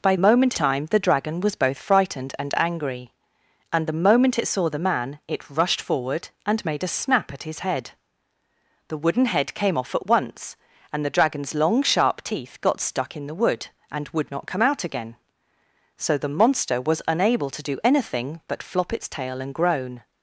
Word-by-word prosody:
By 190 -1 +4
moment 240 +6 +6
time 135 +2 +1
the 215 +6 +3
Dragon 155 -1 +1
was 210 +1 0
both 130 +1 +1
frightened 180 -7 +1
and 140 - -5
angry, 140 -8 -2 0.6
and 165 -1 0
the 155 +1 -2
moment 240 +6 +6
it - - +1
saw 175 -5 +1
the 150 +5 -4
man 140 -5 -1
it - - -6
rushed 165 +5 +1
forward 135 +4 -3 0.2
and 210 0 0
made 155 +1 -3
a 180 - -1
snap 255 - +2
at 140 - -10
his 155 -1 -7
head. 180 -10 -3 1.0
The 155 - -4
wooden 170 +12 +2
head 140 - 0
came 195 -4 +1
off 125 0 -3
at - - -2
once, - - 0 0.4
and 150 0 -3
the 145 - -3
Dragon's 145 -1 +2
long, 165 - +3
sharp - - +3
teeth - - -7
got - - +1
stuck - - -2
in 145 -1 -8
the 155 +7 -9
wood 235 - +1 0.2
and 150 0 -6
would 155 -2 -3
not 140 0 -7
come 185 +4 -3
out 275 -4 +3
again; 115 -8 -6 0.8
so 155 - +1
the 145 +1 -3
monster 160 - +3
was 155 +4 0
unable 180 - +2
to 150 +2 -9
do 140 -2 -3
anything 165 - +1
but - - -5
flop 180 +4 -3
its - - -4
tail 130 -2 -6
and 135 +1 -7
groan. 135 -7 -1
160 Hz, 195 wpm, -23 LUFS, 140-195 Hz, 1.0 s, moment